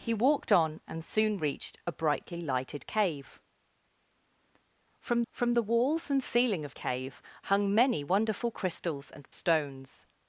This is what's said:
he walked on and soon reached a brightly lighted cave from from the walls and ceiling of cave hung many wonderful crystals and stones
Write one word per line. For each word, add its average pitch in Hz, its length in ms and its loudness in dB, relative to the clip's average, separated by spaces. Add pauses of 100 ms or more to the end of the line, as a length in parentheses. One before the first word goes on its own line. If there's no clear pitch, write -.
he 226 140 0
walked 262 360 2
on 160 360 4
and 165 180 -6
soon 214 320 2
reached 151 480 -2
a 175 60 -2
brightly 160 500 -2
lighted 135 460 -4
cave 165 520 -2 (1600)
from 240 320 0
from 240 220 0
the 240 100 4
walls 240 480 0
and 277 140 2
ceiling 233 400 0
of 139 140 -8
cave 131 460 -4 (220)
hung 202 280 2
many 214 300 2
wonderful 214 480 0
crystals 160 580 -4
and - 220 -14
stones 139 760 -2 (220)